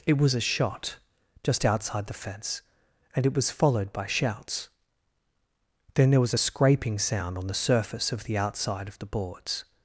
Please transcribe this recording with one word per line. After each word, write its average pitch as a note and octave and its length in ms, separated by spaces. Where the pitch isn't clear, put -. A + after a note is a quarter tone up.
It D3+ 120
was C#3 180
a A#2+ 40
shot, - 580
just - 220
outside G#2+ 420
the G#2 60
fence, - 480
and B2+ 100
it C3+ 80
was C3 160
followed A#2 420
by G2 140
shouts. - 640
Then C3+ 160
there C3+ 100
was A#2+ 120
a A#2+ 40
scraping C3+ 640
sound F#2 400
on F#2+ 80
the F#2+ 80
surface - 580
of A#2 140
the G#2+ 140
outside G2+ 500
of G2+ 100
the G#2+ 80
boards. - 600